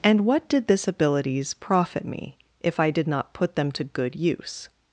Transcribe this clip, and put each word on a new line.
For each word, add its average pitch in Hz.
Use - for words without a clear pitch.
And 208
what 269
did 269
this 196
abilities 139
profit -
me, -
if -
I 156
did 156
not 143
put -
them 143
to -
good 131
use? -